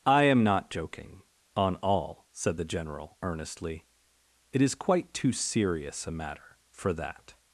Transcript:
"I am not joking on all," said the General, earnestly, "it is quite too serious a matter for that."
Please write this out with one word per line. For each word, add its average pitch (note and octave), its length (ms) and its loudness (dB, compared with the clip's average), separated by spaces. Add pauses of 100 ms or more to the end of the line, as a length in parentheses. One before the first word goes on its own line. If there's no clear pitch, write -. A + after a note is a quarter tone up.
"I C#3 180 6
am C3+ 200 6
not G2+ 280 2
joking E2 500 -10 (340)
on F#2+ 220 2
all," E2+ 540 -2
said F2 260 -2
the E2 80 -6
General, D#2 580 -8
earnestly, E2 680 -8 (640)
"it C3 100 2
is C3+ 140 2
quite - 380 0
too C3 180 0
serious E2+ 760 -2
a E2 60 -8
matter D#2 480 -10 (120)
for - 240 -4
that." - 420 -10 (180)